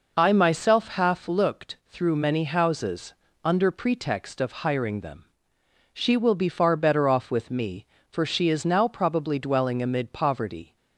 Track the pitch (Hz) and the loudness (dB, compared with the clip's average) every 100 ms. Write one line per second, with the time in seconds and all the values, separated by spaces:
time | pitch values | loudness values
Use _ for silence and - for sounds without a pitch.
0 | _ - 175 208 170 160 - 220 - - | _ 2 4 6 4 2 4 2 2 0
1 | 180 175 - 180 185 - - - _ - | 0 0 -2 0 0 -2 -16 -20 _ -2
2 | 175 151 147 160 156 170 165 156 104 87 | 0 0 0 0 -2 0 0 0 -4 -6
3 | - _ _ _ 160 180 190 - 247 247 | -12 _ _ _ 0 2 2 0 -4 -2
4 | 151 101 - - 127 - 160 139 113 104 | -2 -4 -6 -6 -6 -2 -2 -2 -2 -4
5 | 82 71 _ _ _ _ _ _ _ - | -8 -16 _ _ _ _ _ _ _ -6
6 | - 240 233 185 180 - 170 160 156 151 | 0 2 2 0 -2 2 0 2 2 2
7 | 143 131 - 120 - 127 107 92 _ _ | 2 2 0 -4 -4 -6 -4 -8 _ _
8 | _ - 156 - 170 156 170 180 233 - | _ -4 -4 0 0 0 0 2 0 0
9 | 175 165 151 143 139 135 127 123 123 127 | -2 -2 -2 -4 0 0 0 -2 -2 -2
10 | 123 - 151 127 107 82 - _ _ | -4 -2 -2 0 -6 -8 -14 _ _